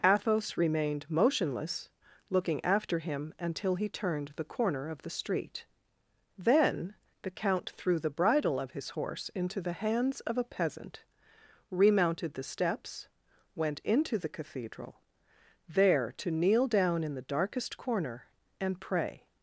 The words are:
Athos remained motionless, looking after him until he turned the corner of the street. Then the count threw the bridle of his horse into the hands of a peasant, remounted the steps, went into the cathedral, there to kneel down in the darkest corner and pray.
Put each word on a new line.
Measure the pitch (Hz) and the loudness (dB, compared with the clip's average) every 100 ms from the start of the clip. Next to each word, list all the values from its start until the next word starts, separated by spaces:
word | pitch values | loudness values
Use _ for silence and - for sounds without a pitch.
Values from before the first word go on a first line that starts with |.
Athos | 185 202 - 220 - - | 6 4 2 0 0 0
remained | 170 156 151 147 139 | 2 2 0 -2 -2
motionless, | 156 233 - 156 117 156 - - _ _ - _ | 2 4 4 -2 -2 -4 -8 -12 _ _ -20 _
looking | 185 185 151 | -2 0 -2
after | - 202 - 170 | 0 0 0 -2
him | 151 143 151 - | -2 -4 -4 -4
until | 170 160 190 | -4 -2 -2
he | 180 208 | 0 -2
turned | - 190 151 143 | -2 -2 -2 -4
the | - | -8
corner | 156 - 220 139 147 | -8 0 0 0 -4
of | 151 | -8
the | 165 | -8
street. | - - 175 - - - _ _ _ _ _ _ - | -8 -2 -2 -2 -12 -16 _ _ _ _ _ _ -2
Then | 185 302 190 - 175 - _ _ | 4 4 4 0 -6 -10 _ _
the | 185 | -12
count | - 208 185 - | -4 0 0 -2
threw | - 185 170 | -4 0 0
the | 151 | 0
bridle | 143 185 294 190 131 | 2 2 4 2 -2
of | 135 | -4
his | 156 - | -8 -8
horse | - 139 - - | -6 -4 -6 -8
into | 190 180 190 | -4 -4 -2
the | 175 | -4
hands | 175 214 233 254 269 | -4 -2 0 0 -2
of | - 240 | -4 -4
a | |
peasant, | 240 - 165 - - - _ _ _ - - _ _ | -4 -2 -2 -2 -14 -16 _ _ _ -20 -20 _ _
remounted | 180 202 208 170 170 160 | 4 6 6 2 0 -6
the | 139 | -6
steps, | - - 175 214 - - - _ _ _ _ | -10 0 0 0 -8 -16 -18 _ _ _ _
went | - 156 147 | -4 -2 -2
into | - 233 311 208 | 2 2 2 -2
the | 160 | -2
cathedral, | - 151 131 113 - 123 - _ _ _ _ _ _ - | -6 -8 -6 -8 -8 -12 -14 _ _ _ _ _ _ -2
there | 160 196 147 120 - | 4 6 6 2 -2
to | 180 | -2
kneel | 160 175 226 262 | 2 4 4 4
down | 208 185 170 | 4 4 2
in | 156 | 0
the | 135 | -4
darkest | 127 143 196 254 - | -2 -2 0 -2 -6
corner | - - 226 147 120 - _ _ _ | -8 -4 -2 -2 -6 -14 _ _ _
and | 190 185 | -4 -4
pray. | - 180 117 - _ _ | -2 -2 -2 -6 _ _